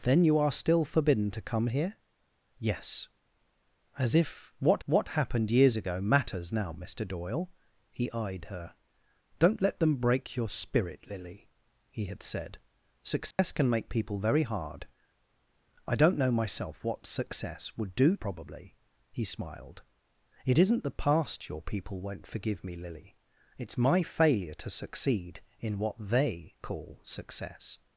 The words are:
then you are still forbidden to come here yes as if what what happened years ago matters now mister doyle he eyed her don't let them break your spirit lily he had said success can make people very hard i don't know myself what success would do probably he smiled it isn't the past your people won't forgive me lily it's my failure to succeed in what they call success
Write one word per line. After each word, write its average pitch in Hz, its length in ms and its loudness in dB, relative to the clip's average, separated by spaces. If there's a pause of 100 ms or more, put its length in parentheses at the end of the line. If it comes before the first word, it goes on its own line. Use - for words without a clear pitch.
then 156 220 6
you 156 120 6
are 147 140 2
still 165 340 2
forbidden 131 460 2
to 104 100 -8
come 113 260 0
here 147 300 -2 (600)
yes - 500 -4 (920)
as 127 180 2
if - 440 0
what 151 260 2
what 151 220 2
happened 113 440 0
years 123 240 6
ago 92 240 -4
matters 101 520 0
now 101 200 -2
mister 85 320 -8
doyle 95 480 -6 (400)
he - 200 -4
eyed 98 340 -6
her 87 280 -10 (640)
don't 196 240 4
let 196 180 0
them 156 160 4
break 123 400 0
your 117 120 -2
spirit - 600 -2
lily 95 400 -10 (420)
he 107 160 -4
had 90 160 -10
said - 360 -4 (440)
success - 500 0
can 135 180 2
make 113 180 0
people 107 300 -2
very 113 240 2
hard 90 440 -4 (1000)
i 131 80 0
don't 151 240 4
know 127 140 2
myself 110 520 0
what 113 220 -4
success - 680 -4
would 101 180 -6
do 156 220 6
probably 82 640 -8 (360)
he 113 140 -4
smiled 78 580 -6 (640)
it 123 120 4
isn't 190 260 4
the - 160 -6
past - 500 0
your 78 120 -6
people 95 380 -4
won't 95 280 -8
forgive 107 360 -4
me 90 120 -8
lily 85 420 -12 (400)
it's 120 200 -6
my 143 240 4
failure 110 520 2
to - 160 -8
succeed - 720 -2 (180)
in 104 200 -4
what 107 200 -2
they 107 640 -2
call 78 420 -8
success - 760 -6 (160)